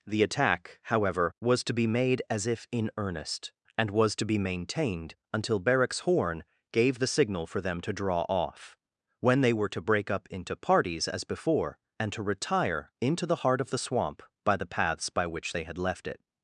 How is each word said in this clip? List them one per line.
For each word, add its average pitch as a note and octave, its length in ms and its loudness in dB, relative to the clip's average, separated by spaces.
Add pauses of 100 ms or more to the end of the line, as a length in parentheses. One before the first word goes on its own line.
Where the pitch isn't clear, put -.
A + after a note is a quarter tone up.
The G#2+ 180 2
attack, G2 600 0
however, F#2 580 2
was A#2+ 240 2
to - 80 -4
be A2+ 140 2
made B2 440 2
as G#2+ 160 -2
if A#2 240 -4
in A2 260 -2
earnest, F2+ 560 -6 (240)
and A2 140 0
was G#2+ 260 4
to A2+ 80 -2
be G#2 140 2
maintained F2+ 760 -2 (180)
until A2 260 0
Beric's B2 420 2
horn F#2 440 0 (260)
gave A#2+ 280 4
the B2+ 80 0
signal G2+ 400 0
for G2+ 140 -4
them F2 200 -2
to G#2+ 120 -6
draw F#2 360 0
off, E2+ 480 -2 (420)
when B2+ 220 4
they B2 120 4
were G#2 160 0
to G#2+ 120 -6
break G#2 280 0
up G2 220 -4
into F2+ 240 -8
parties F#2+ 540 0
as - 160 -6
before, F#2 540 -2 (200)
and G#2+ 140 -2
to A2 100 -8
retire G2+ 800 -2
into D#3+ 260 0
the D#3+ 160 -2
heart B2+ 180 2
of B2+ 100 -4
the B2+ 80 -2
swamp F#2 440 -4 (240)
by G2+ 100 4
the F#2 120 -6
paths E2+ 420 -2
by F2+ 160 0
which E2 300 -6
they E2 100 -4
had E2 160 -8
left F2+ 280 -2
it. - 120 -8 (240)